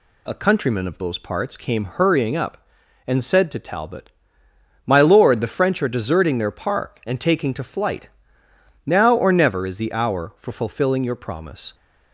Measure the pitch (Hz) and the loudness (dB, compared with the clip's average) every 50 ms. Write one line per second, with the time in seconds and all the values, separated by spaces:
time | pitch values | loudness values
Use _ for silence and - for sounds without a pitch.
0 | _ _ _ _ _ 110 113 _ - 196 214 208 - 131 110 98 92 90 82 _ | _ _ _ _ _ -10 -10 _ 2 2 2 2 2 -2 0 0 -2 -4 -6 _
1 | 95 87 85 - - - 92 87 113 139 - - - - 120 110 104 92 - - | -6 -6 -6 -6 -8 -6 -4 -4 -4 -6 -8 -10 -6 -4 -2 -2 -4 -6 -2 0
2 | 185 196 180 139 113 107 135 165 131 - - _ _ _ _ _ _ _ _ _ | 0 2 2 2 0 -2 -2 -4 -6 -6 -8 _ _ _ _ _ _ _ _ _
3 | _ - 131 135 120 - - 185 190 151 - 113 - - - 82 78 - - - | _ -2 -2 -2 0 2 2 2 2 2 -4 -10 -10 -8 -10 -10 -10 -10 -12 -14
4 | _ _ _ _ _ _ _ _ _ _ _ _ _ _ _ _ _ - 135 143 | _ _ _ _ _ _ _ _ _ _ _ _ _ _ _ _ _ 4 6 6
5 | 147 160 190 214 202 147 123 113 110 110 - - 180 190 185 - 151 123 117 123 | 8 8 8 8 8 6 4 2 0 -6 0 0 0 0 0 -2 -4 -4 -4 -4
6 | 107 117 160 185 185 165 135 120 107 104 - - - 202 202 - - - _ _ | -2 0 0 2 2 0 0 -2 -2 -4 -6 -6 -4 -4 -4 -4 -4 -8 _ _
7 | _ 110 127 123 - 165 165 151 - 139 127 - 104 - - 190 208 185 113 - | _ -8 -6 -2 0 0 0 0 -2 -4 -4 -6 -10 -8 -6 -4 -4 -4 -4 -6
8 | - - _ _ _ _ _ _ _ _ _ _ _ _ _ _ _ - 160 196 | -10 -20 _ _ _ _ _ _ _ _ _ _ _ _ _ _ _ 0 2 4
9 | 220 240 247 - 196 190 185 180 160 123 95 92 92 92 92 98 110 110 - 113 | 4 4 4 4 2 2 4 4 4 2 2 -2 -4 -4 -4 -6 -6 -4 -2 -2
10 | 117 117 98 90 82 90 _ _ - - 113 - 120 104 - - 143 135 131 131 | -2 -2 -2 -4 -6 -8 _ _ -12 -12 -8 -6 -8 -8 -2 -2 0 0 0 0
11 | 131 120 123 - - - 90 80 80 80 - - - - - _ _ _ _ _ | -2 -4 -6 -6 -8 -10 -10 -10 -12 -14 -14 -14 -16 -16 -18 _ _ _ _ _
12 | _ _ | _ _